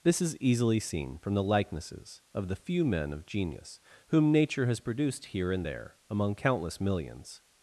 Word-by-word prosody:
This 170 0 +5
is 170 -4 0
easily 120 -3 +4
seen 80 -9 -5
from 100 +3 -2
the 100 - +3
likenesses 95 -5 -2
of 100 -2 -4
the 95 - -3
few 175 - -1
men 80 - 0
of 75 +4 -12
genius 95 -7 -5 0.3
whom 155 -1 +6
Nature 150 -3 +4
has 120 -2 +1
produced 140 +4 -2
here 95 -7 -2
and 90 -3 -2
there - - -8
among 105 -1 0
countless 125 +3 0
millions. 95 -9 -4
105 Hz, 180 wpm, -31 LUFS, 90-135 Hz, 0.3 s, whom